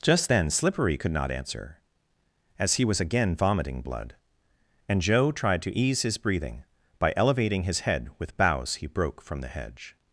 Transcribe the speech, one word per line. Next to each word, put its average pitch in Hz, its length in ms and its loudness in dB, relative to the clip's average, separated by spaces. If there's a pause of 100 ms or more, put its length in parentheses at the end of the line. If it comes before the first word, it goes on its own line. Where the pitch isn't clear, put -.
Just 170 300 4
then 92 200 4
Slippery 113 480 0
could 95 140 -2
not 69 200 -2
answer, 64 500 -8 (760)
as 101 180 0
he 127 100 4
was 104 160 2
again 95 340 2
vomiting 73 460 0
blood, 60 340 -10 (720)
and 98 140 2
Joe 117 300 2
tried 98 320 0
to - 140 -4
ease 127 260 0
his 110 140 -2
breathing 69 460 -4 (360)
by 80 180 2
elevating 110 460 2
his 95 180 -2
head 67 360 -2
with - 200 -10
boughs 76 380 0
he - 120 -10
broke 76 340 -4
from 71 200 -10
the 64 80 -10
hedge. - 480 -14 (160)